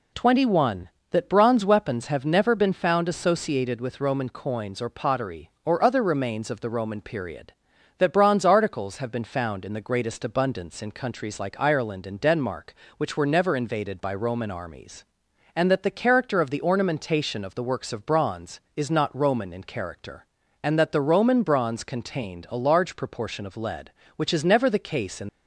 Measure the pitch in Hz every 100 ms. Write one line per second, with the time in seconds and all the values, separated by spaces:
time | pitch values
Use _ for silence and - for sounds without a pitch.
0 | _ - 240 254 262 180 131 92 90 _
1 | _ 175 175 190 226 254 196 208 156 120
2 | - 143 143 175 208 220 196 180 175 170
3 | 175 165 180 170 - 135 123 117 123 -
4 | 139 135 127 - 147 120 104 98 120 -
5 | 147 131 104 82 73 _ - 170 233 262
6 | 202 143 127 110 110 113 120 117 110 107
7 | - 107 90 65 - _ _ _ _ _
8 | 180 202 202 202 175 202 214 - 98 -
9 | 127 120 113 135 117 98 98 107 101 123
10 | 113 - 120 131 135 104 85 - 107 -
11 | 123 - 107 - 101 - 143 147 110 95
12 | 95 101 147 165 117 80 - _ - _
13 | 151 - 143 160 185 135 113 113 98 95
14 | 98 98 117 120 107 90 87 69 50 -
15 | _ _ _ _ _ - 180 185 202 -
16 | 240 254 254 196 139 143 165 190 190 156
17 | - 156 143 110 95 - 123 127 - 113
18 | - 156 131 87 85 - _ - 143 160
19 | 143 127 143 123 95 90 - 123 90 80
20 | - 67 _ _ _ _ 147 156 156 156
21 | 139 175 233 254 180 139 117 113 - 123
22 | - 147 104 87 85 120 135 165 180 -
23 | 131 - 107 - 101 113 110 78 71 _
24 | _ - 151 165 170 226 262 202 - 147
25 | 95 - 101 _